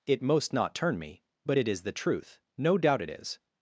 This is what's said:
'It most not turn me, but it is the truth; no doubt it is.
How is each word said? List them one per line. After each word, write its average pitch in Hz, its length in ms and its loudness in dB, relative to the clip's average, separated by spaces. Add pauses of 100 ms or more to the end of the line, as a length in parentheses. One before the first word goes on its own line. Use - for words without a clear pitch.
'It 131 140 2
most 143 300 0
not 110 220 0
turn 165 240 -2
me, 76 240 -12 (240)
but 139 140 2
it 120 100 4
is 92 160 -2
the 98 80 -4
truth; - 480 -4 (180)
no 165 200 2
doubt 143 240 4
it 82 100 -6
is. - 300 -12 (220)